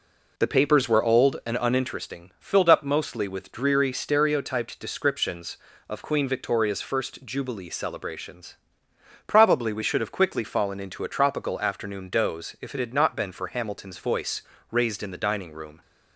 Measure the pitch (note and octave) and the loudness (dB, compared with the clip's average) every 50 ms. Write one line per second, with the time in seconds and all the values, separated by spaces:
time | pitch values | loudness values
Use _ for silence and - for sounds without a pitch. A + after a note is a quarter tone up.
0 | _ _ _ _ _ _ _ _ A#2 - - C#3 C#3+ C#3 D3+ C#3 A#2+ - A2+ A2 | _ _ _ _ _ _ _ _ -2 2 4 2 4 6 4 2 4 4 4 4
1 | - A#2 A2+ A#2+ C3 C#3 C3 - _ A#2 A#2 A#2 A#2+ A#2+ B2 C3 B2+ - - F#2 | 6 6 6 6 6 4 2 0 _ -4 -2 0 0 2 2 2 0 -2 -6 -8
2 | - - F#2 E2+ F2 G2 _ _ _ - - G3 F3+ E3 D#3+ - D3 C#3 C#3+ D#3 | -8 -10 -12 -14 -14 -20 _ _ _ 2 2 4 8 8 6 6 6 0 0 0
3 | D3+ - - A#2+ G#2 G2 F#2 F#2+ - - - A2+ B2+ C#3+ C#3+ C#3 C#3 C3+ B2+ - | 0 -2 -2 -2 -2 0 -2 -6 -6 -8 -8 -2 0 2 4 2 2 0 -2 -6
4 | - - C#3+ D3 D3+ D3+ D3+ C#3+ C3+ - C3+ B2 A#2 - - _ - A2 - - | -2 0 2 2 2 2 0 -2 -2 -2 -4 -4 -4 -4 -8 _ -10 -8 -8 0
5 | - C#3+ C3+ - - F#2+ F2 E2+ E2+ - - _ - - - - _ - G#2 - | 0 0 0 0 -4 -4 -4 -6 -10 -12 -14 _ -18 -20 -20 -20 _ -10 -8 -8
6 | - - D3+ D3 C#3+ B2+ C3 B2 - - A#2+ A2+ A2 G#2 G2+ - - - C3+ C3 | -4 -2 0 0 0 0 -2 -4 -2 0 2 2 2 0 0 -4 -4 -4 -4 -4
7 | B2+ - - - - G#2 A#2 C#3 C3+ B2+ A#2 G2+ F2+ E2+ - - G#2 F2+ E2 E2 | -4 -6 -12 -14 -14 -8 -6 -4 -4 -4 -6 -8 -8 -8 -8 -6 -6 -6 -6 -6
8 | E2+ E2+ D#2+ D#2 - - D#2+ F2+ F#2 - - _ _ _ _ _ _ _ _ _ | -8 -8 -8 -8 -10 -14 -14 -16 -18 -20 -20 _ _ _ _ _ _ _ _ _
9 | _ - - - _ - - G#3+ A3 G3 E3 C3 A#2 A2+ G#2+ G#2+ A2 - - C3+ | _ -20 -20 -20 _ 4 6 6 8 8 6 2 2 -2 -2 -2 -2 0 0 0
10 | A2+ - - - F#3 F#3 - B2+ A2 - - A2+ G#2 G2 G2 G2 G2 F#2+ - - | -2 -2 2 0 0 2 2 -4 -4 -2 -2 -2 0 0 -4 -6 -8 -10 -6 -6
11 | G2 - - - C#3 C#3+ - - G2+ G#2+ F#2 E2 G2+ G#2 G2 - - G2+ G2+ G2 | -6 -6 2 2 2 2 2 -2 -4 -4 -2 0 0 -2 -2 -2 -8 -8 -8 -8
12 | F#2 F#2 F#2 A2+ A2 F#2+ E2 E2 E2 - - _ - A#2 - D3 B2 A2+ A#2+ C#3 | -8 -2 0 0 2 0 -2 -4 -10 -12 -12 _ -12 -8 -6 -6 -6 -2 0 2
13 | D#3 - - - G#2 F#2 F2 - F#2 F2+ - B2 A#2 G#2+ G2+ - - G2 F2 - | 2 2 0 -2 -6 -6 -6 -8 -8 -6 -4 -4 -4 -4 -6 -8 -10 -12 -14 -6
14 | - B2 A2+ F2+ D#2 - - - - - - - _ _ - A#2+ A#2+ A#2 G#2 - | -2 0 0 0 -2 -4 -8 -8 -10 -16 -20 -20 _ _ 0 0 0 0 -2 -6
15 | G#2+ G2 F#2 F2 G#2 G#2 G#2+ G#2 F#2 E2 D#2 D#2 D#2 D2+ D2+ D#2 _ _ _ _ | -8 -8 -6 -2 -2 -2 -2 -2 -6 -10 -10 -10 -10 -12 -12 -20 _ _ _ _
16 | _ _ _ | _ _ _